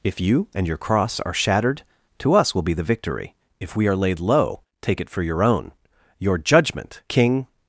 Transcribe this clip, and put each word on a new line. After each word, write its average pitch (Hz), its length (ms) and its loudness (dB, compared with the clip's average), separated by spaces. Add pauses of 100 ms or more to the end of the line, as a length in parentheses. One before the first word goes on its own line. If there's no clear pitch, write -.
If 95 160 -4
you 113 360 2
and 95 100 0
your 80 120 -2
cross 107 420 0
are 87 140 -6
shattered, 113 500 0 (360)
to 139 140 2
us 196 220 2
will 90 80 0
be 85 100 0
the 82 100 -2
victory; 73 520 -4 (240)
if - 160 -12
we 107 120 2
are 98 80 2
laid 92 240 0
low, 92 420 0 (200)
take - 180 -2
it - 120 -8
for 92 120 -6
your 82 220 0
own. 110 280 0 (460)
Your 92 200 0
judgment, - 720 0
King!" 127 380 2 (200)